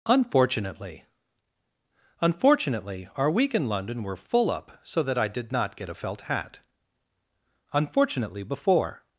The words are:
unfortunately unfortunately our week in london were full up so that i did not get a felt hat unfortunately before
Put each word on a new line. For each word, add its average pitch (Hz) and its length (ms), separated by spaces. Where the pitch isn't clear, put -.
unfortunately 120 960
unfortunately 120 920
our 139 140
week 254 240
in 165 140
london 107 340
were 98 140
full 240 340
up 82 320
so - 220
that 131 140
i 110 100
did 113 240
not 117 240
get 95 140
a 101 40
felt 101 280
hat - 380
unfortunately 143 680
before 127 600